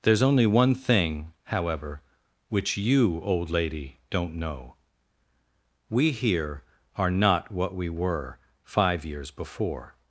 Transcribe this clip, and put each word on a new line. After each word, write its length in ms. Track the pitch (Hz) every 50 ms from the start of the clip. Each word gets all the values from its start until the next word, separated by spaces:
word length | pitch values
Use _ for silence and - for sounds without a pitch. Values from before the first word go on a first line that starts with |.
| -
There's 200 | 113 110 101 127
only 240 | 135 143 131 117
one 260 | 107 104 120 123 131 127
thing, 600 | 131 - - 120 101 87 80 78 76 78 82 _ _ _
however, 580 | - 110 95 87 85 80 73 71 73 73 73 _ _ _ _ _ _ _ _ _ _
which 260 | 110 101 92 - -
you, 460 | 104 98 113 135 139 123 95 82 85 87
old 280 | 104 92 87 87 78
lady, 480 | 85 85 82 78 73 78 69 67 - _ _ _
don't 240 | - 92 87 85 80
know. 420 | 85 82 80 73 65 64 64 - _ _ _ _ _ _ _ _ _ _ _ _ _ _ _ _ _ _ _ _ _ _ _
We 220 | 110 120 151 160
here 520 | 135 110 123 113 92 82 78 73 73 71 _ _ _ _ _ _ _
are 160 | - 95 90
not 400 | 90 95 104 101 90 82 - -
what 240 | 101 90 90 90 92
we 120 | 92 90
were 520 | 85 82 82 90 92 85 76 67 62 - _ _ _ _ _ _
five 420 | - - 107 98 90 90 80 76
years 240 | 78 73 73 71 -
before. 680 | - - 82 - - - 110 90 73 64 62 60 _ _ _ _